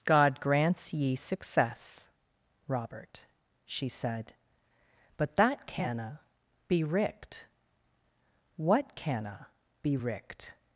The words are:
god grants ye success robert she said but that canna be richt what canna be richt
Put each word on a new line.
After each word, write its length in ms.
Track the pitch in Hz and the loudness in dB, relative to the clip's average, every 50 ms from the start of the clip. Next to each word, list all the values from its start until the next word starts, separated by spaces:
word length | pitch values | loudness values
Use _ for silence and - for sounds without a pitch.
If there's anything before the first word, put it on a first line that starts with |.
| _ | _
god 340 | - 160 147 147 143 131 - | 6 6 8 8 6 4 0
grants 540 | - 139 143 143 151 170 180 - - - - | 0 2 2 4 4 2 0 0 -4 -6 -2
ye 220 | 151 143 135 131 | 0 0 0 0
success 920 | 127 - - 196 - - - - 156 123 117 113 - - - - - - - _ _ _ _ _ _ _ _ _ _ _ | -2 -4 -6 -6 -6 -6 0 2 2 2 2 -2 -10 -12 -12 -12 -14 -16 -18 _ _ _ _ _ _ _ _ _ _ _
robert 580 | - 135 120 113 - - 110 - _ - - - _ _ _ _ _ _ _ _ | -4 -4 -4 -4 -6 -12 -16 -16 _ -20 -20 -20 _ _ _ _ _ _ _ _
she 220 | - - - 139 123 | -10 -8 -6 -6 -6
said 440 | - - - 120 113 113 110 - - _ _ _ _ _ _ _ _ _ _ _ _ _ _ _ _ | -4 -4 -4 -4 -4 -4 -8 -10 -16 _ _ _ _ _ _ _ _ _ _ _ _ _ _ _ _
but 200 | - 151 - - | -2 -2 0 4
that 300 | - 208 247 285 - - | 4 4 4 4 -2 -10
canna 540 | - - - 175 123 120 117 113 110 143 - _ _ _ _ _ _ _ _ _ _ | -10 -6 -4 -4 -2 -2 -4 -6 -8 -10 -14 _ _ _ _ _ _ _ _ _ _
be 160 | 185 170 156 | 2 2 2
richt 640 | 147 160 196 214 - - - - _ - - - _ _ _ _ _ _ _ _ _ _ _ _ _ _ _ _ _ _ _ _ _ _ | 2 2 0 0 0 -4 -8 -18 _ -18 -18 -18 _ _ _ _ _ _ _ _ _ _ _ _ _ _ _ _ _ _ _ _ _ _
what 380 | - 156 165 202 277 285 - - | -4 2 2 4 2 2 -4 -14
canna 540 | - - 160 131 110 107 104 98 - - - _ _ _ _ _ _ | -6 -4 -2 -2 -2 -4 -6 -10 -14 -18 -20 _ _ _ _ _ _
be 140 | - 151 139 | -2 0 0
richt 580 | 131 117 120 107 - _ _ - - - - - _ _ _ _ | 0 -2 -4 -6 -6 _ _ -16 -14 -14 -16 -18 _ _ _ _